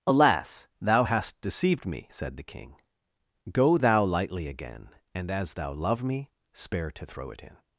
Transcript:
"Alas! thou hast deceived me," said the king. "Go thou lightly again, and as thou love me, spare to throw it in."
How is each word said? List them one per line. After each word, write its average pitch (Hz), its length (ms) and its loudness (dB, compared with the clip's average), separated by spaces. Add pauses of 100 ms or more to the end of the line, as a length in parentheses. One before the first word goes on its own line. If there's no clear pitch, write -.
"Alas! 135 600 2 (140)
thou 110 220 4
hast 98 400 -2
deceived 170 440 0
me," 80 240 -6
said 65 280 -8
the - 60 -12
king. - 320 -16 (760)
"Go 151 260 6
thou 110 260 6
lightly 90 440 0
again, 62 420 -12 (240)
and 90 160 -6
as 95 240 -4
thou 71 200 -6
love 101 300 -2
me, 135 280 -6 (220)
spare 82 380 -6
to - 140 -12
throw 67 260 -12
it 55 100 -16
in." - 160 -20 (200)